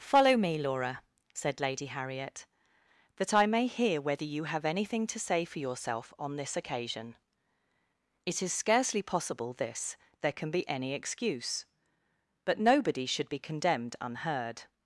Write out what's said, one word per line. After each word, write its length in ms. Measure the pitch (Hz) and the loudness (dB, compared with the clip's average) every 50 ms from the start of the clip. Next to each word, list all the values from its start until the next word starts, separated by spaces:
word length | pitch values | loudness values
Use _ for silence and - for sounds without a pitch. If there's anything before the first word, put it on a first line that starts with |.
"Follow 340 | - - - 277 269 262 262 | -2 6 8 8 10 10 8
me, 220 | 233 202 170 160 | 6 4 2 2
Laura," 460 | 151 143 135 135 131 127 127 131 - _ _ _ _ _ _ _ | 0 0 0 0 0 -2 -2 -4 -8 _ _ _ _ _ _ _
said 280 | - - 147 135 - | -2 -2 -2 0 0
Lady 240 | 143 135 135 135 143 | -2 -2 -2 -4 -6
Harriet, 600 | 131 127 143 131 131 131 131 135 135 _ - - _ _ _ _ _ _ _ _ _ _ _ _ _ _ | -6 -6 -6 -6 -4 -6 -6 -8 -8 _ -16 -20 _ _ _ _ _ _ _ _ _ _ _ _ _ _
"that 180 | - 190 - 214 | -2 0 4 6
I 120 | 208 208 | 6 6
may 220 | 208 220 226 247 | 6 4 2 2
hear 340 | 240 - - 240 220 170 147 | 0 2 2 2 2 2 2
whether 240 | 139 147 143 - 156 | 0 0 -2 0 -2
you 180 | 151 147 151 156 | -4 -4 -4 -4
have 220 | 147 160 156 156 | -2 -4 0 0
anything 420 | 156 165 190 214 - - 226 226 | 0 0 0 0 0 0 -2 -2
to 120 | 220 - 220 | -2 -4 -6
say 260 | - - 185 170 170 | -2 0 0 0 0
for 140 | - - 165 | -2 -4 -4
yourself 540 | 139 127 123 - - 127 117 113 - - - - | -4 -4 -4 -4 -2 -2 -2 -4 -4 -10 -12 -8
on 160 | 151 143 143 | -8 -6 -6
this 220 | 147 139 - - | -6 -6 -4 -6
occasion. 600 | 175 - - 147 120 120 117 - 113 110 117 113 _ _ _ _ _ _ _ _ _ _ _ _ _ _ _ _ _ _ _ _ _ _ | -6 -4 -4 -6 -4 -4 -4 -6 -8 -8 -12 -14 _ _ _ _ _ _ _ _ _ _ _ _ _ _ _ _ _ _ _ _ _ _
It 160 | 180 170 - 190 | -6 -4 -2 -4
is 80 | 175 | -2
scarcely 500 | - - - - 220 247 262 - - 208 | -2 -2 2 4 4 4 4 2 -2 -2
possible 520 | 190 - - 175 - - 160 - 117 120 123 | -2 0 -2 -2 -2 -2 -6 -6 -6 -8 -4
this 420 | - 131 117 117 - - - - _ _ _ _ _ | -4 -6 -4 -4 -8 -8 -8 -10 _ _ _ _ _
there 140 | - 151 - | -2 -2 -2
can 180 | - 160 156 | -2 -6 -2
be 160 | 156 180 - | -2 -2 -2
any 260 | - 143 131 131 131 139 | -2 -4 -4 -2 -4 -4
excuse, 720 | 139 - - - - - 220 151 120 - - - - - _ _ _ _ _ _ _ _ _ _ _ _ _ _ _ _ | -6 -6 -8 -6 -2 -2 -2 -2 -2 -4 -4 -6 -6 -8 _ _ _ _ _ _ _ _ _ _ _ _ _ _ _ _
but 160 | - - - | -2 0 4
nobody 460 | 214 226 262 294 226 165 - 131 127 | 6 6 6 6 4 2 0 0 -2
should 240 | 123 - - 147 - | -2 -2 -2 -2 -4
be 100 | - 135 | -4 -8
condemned 560 | - - 156 151 151 180 160 120 117 120 - - | -6 -6 -6 0 2 2 2 0 -2 -6 -8 -8
unheard." 640 | - 123 120 117 - 165 151 131 117 117 117 - - _ _ _ _ | -8 -8 -6 -4 -4 -2 -2 -2 -4 -6 -8 -10 -16 _ _ _ _